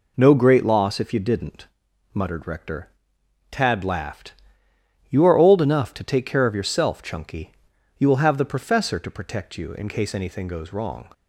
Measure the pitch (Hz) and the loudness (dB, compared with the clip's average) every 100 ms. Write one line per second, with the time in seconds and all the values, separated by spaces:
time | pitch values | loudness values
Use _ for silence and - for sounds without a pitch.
0 | _ - 135 143 127 131 110 107 98 - | _ 4 6 8 6 6 4 0 0 -4
1 | 107 120 101 107 76 - - _ _ _ | -4 -4 -2 -4 -4 -14 -20 _ _ _
2 | _ 101 92 82 85 78 - 78 - _ | _ -6 -6 -6 -10 -12 -10 -12 -12 _
3 | _ _ _ _ _ - 131 110 92 87 | _ _ _ _ _ 0 0 0 -2 -6
4 | 73 - - _ _ _ _ _ _ _ | -8 -14 -20 _ _ _ _ _ _ _
5 | _ 127 180 123 175 196 143 151 120 - | _ 2 4 6 6 6 4 0 -2 -10
6 | - 135 - 139 123 101 95 - 139 - | -4 -4 -2 0 0 -2 -4 -2 -2 -4
7 | - 85 78 82 80 _ _ _ _ _ | -12 -12 -10 -12 -14 _ _ _ _ _
8 | 139 131 156 139 139 131 - 233 - 92 | 2 4 2 0 -4 -4 -2 -2 0 -6
9 | 95 - 98 107 - - 82 85 104 - | -8 -12 -10 -10 -10 -12 -10 -10 -8 -6
10 | 104 101 92 - 92 85 80 101 107 60 | -6 -6 -8 -8 -8 -8 -8 -8 -8 -10
11 | 58 _ | -14 _